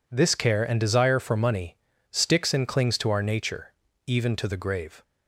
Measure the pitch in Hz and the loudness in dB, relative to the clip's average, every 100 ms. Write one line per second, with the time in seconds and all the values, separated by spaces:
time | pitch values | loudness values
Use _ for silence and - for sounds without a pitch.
0 | _ 123 170 - 123 107 117 113 110 120 | _ 0 2 2 0 0 0 0 2 2
1 | 127 131 - 110 117 104 85 _ _ _ | 4 2 0 0 0 -2 -6 _ _ _
2 | _ - - 170 - 143 127 139 123 - | _ -4 2 2 2 -2 0 0 0 0
3 | 113 104 104 110 - - - _ _ _ | 0 0 0 -2 -4 -8 -12 _ _ _
4 | - 123 120 110 107 95 98 95 78 - | -2 0 0 -2 -4 -4 -4 -4 -6 -16
5 | _ _ | _ _